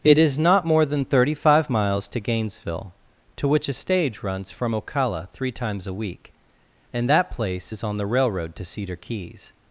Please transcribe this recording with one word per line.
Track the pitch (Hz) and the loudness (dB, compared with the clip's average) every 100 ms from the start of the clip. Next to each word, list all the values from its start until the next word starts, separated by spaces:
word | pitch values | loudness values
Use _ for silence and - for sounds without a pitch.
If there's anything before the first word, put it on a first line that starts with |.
It | 151 147 | 6 6
is | 160 135 | 6 4
not | 165 190 | 4 4
more | 165 156 | 4 2
than | 147 143 | 2 0
thirty | 131 135 127 | 2 2 2
five | 151 156 147 - | 2 4 4 4
miles | 117 101 101 - | 0 2 0 -2
to | 120 | -6
Gainesville, | 104 113 110 - - 82 92 _ _ _ _ | -2 -2 -2 -6 -6 -6 -8 _ _ _ _
to | - 139 | -4 0
which | 147 - | 2 0
a | |
stage | 131 - 185 147 107 | -6 -2 0 0 -4
runs | 101 95 98 | -4 -4 -8
from | - 120 | -6 -2
Ocala | 110 - 143 127 87 - | -2 -4 -2 -2 -2 -8
three | - 131 | -6 -6
times | - 117 101 92 | -4 -6 -4 -6
a | |
week; | 95 107 - - _ _ _ _ _ _ | -6 -6 -8 -18 _ _ _ _ _ _
and | 120 120 | -4 2
that | 156 180 | 2 0
place | - 104 92 - | -4 -2 -4 -6
is | 107 | -6
on | 110 104 | -4 -4
the | |
railroad | 101 123 131 92 82 - | 0 0 0 -2 -6 -8
to | |
Cedar | 95 - 92 87 | -10 -8 -8 -8
Keys. | - 110 85 90 - _ _ | -8 -8 -8 -14 -20 _ _